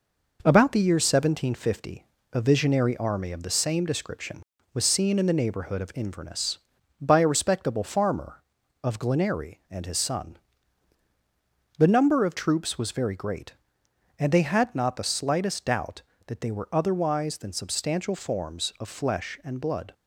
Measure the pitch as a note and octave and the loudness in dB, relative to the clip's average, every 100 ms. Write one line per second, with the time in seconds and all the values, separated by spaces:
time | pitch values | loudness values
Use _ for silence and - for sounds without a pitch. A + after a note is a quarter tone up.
0 | _ _ _ _ E3 E3 C4+ G#3+ F#3 E3 | _ _ _ _ 6 8 6 4 4 4
1 | - C#3 D3+ D3+ C3 A#2 A#2 G2+ - - | 4 4 2 0 -2 0 -2 -2 -6 -14
2 | _ _ _ B2 A#2 C#3+ D3 C3+ B2 A#2+ | _ _ _ 0 4 4 4 4 2 0
3 | A2+ G2+ F2+ E2+ F#2 - D3+ D#3+ F3 - | -2 -2 -4 -6 -4 -2 0 -2 -2 -4
4 | - - - - - _ _ B2+ - - | -6 -12 -12 -14 -18 _ _ -2 0 0
5 | G3 G3+ F#3 E3 A2+ G2 F2+ G2 F#2 - | 2 2 2 2 0 -2 -4 -6 -6 -6
6 | G#2 E2+ E2 - - - _ _ _ _ | -8 -8 -12 -6 -6 -6 _ _ _ _
7 | C#3+ D#3 E3 C#3 - F#3 D3 A2+ G#2 G3+ | 4 4 6 2 0 0 -2 -4 -4 0
8 | G3+ - - - _ _ _ _ B2+ A2 | 0 -2 -6 -18 _ _ _ _ -6 -4
9 | A#2+ C3+ G3+ A2+ D2 - _ F#2 F2 E2+ | -2 0 0 -2 -8 -16 _ -10 -6 -4
10 | - A#2+ D#2+ - _ _ _ _ _ _ | -4 -6 -8 -18 _ _ _ _ _ _
11 | _ _ _ _ _ _ _ - D#3+ A#3 | _ _ _ _ _ _ _ 4 6 6
12 | C#4+ D4 F#3 - - D#3 - - A2+ - | 6 4 0 0 0 0 0 -6 -6 -2
13 | A#2 F#2+ G#2 E2+ - _ _ _ _ _ | -4 -2 -6 -6 -10 _ _ _ _ _
14 | _ _ D3 F3 C#3+ G#3 A#3+ C#3 B2+ - | _ _ 2 2 4 0 0 0 -2 -2
15 | - - C#3 D#3 G3 - - A#2+ - - | -6 -4 0 0 -2 -4 -2 -2 -2 -14
16 | _ _ - A#2 A#2 G#2 - D#3 F3 F3+ | _ _ -12 -6 -4 -6 -2 0 0 0
17 | D#3+ D3+ D3+ - G2+ - F2+ - D3+ E3+ | 0 -2 -4 -8 -10 -10 -6 -6 -2 -2
18 | - F#3+ - G#2 D#2+ E2 - - A2 - | -4 -6 -4 -4 -4 -6 -8 -8 -12 -4
19 | C#3 F#2 - - C#3+ B2+ D#3 A#2 F#2 - | -2 -2 -6 -12 -10 -6 -4 -6 -8 -18